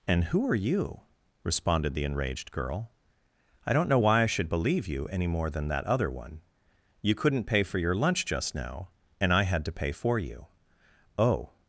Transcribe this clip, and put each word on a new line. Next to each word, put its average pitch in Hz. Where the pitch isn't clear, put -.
"And 87
who 202
are 220
you?" 127
responded 82
the 73
enraged 69
girl. 78
"I 113
don't 139
know 135
why 110
I 113
should 87
believe 98
you 69
any 90
more 82
than 76
that 73
other 110
one. 64
You 104
couldn't 139
pay 104
for -
your 87
lunch 165
just -
now, 67
and 92
I 98
had 87
to 78
pay 71
for 117
you" 62
"Oh!" 104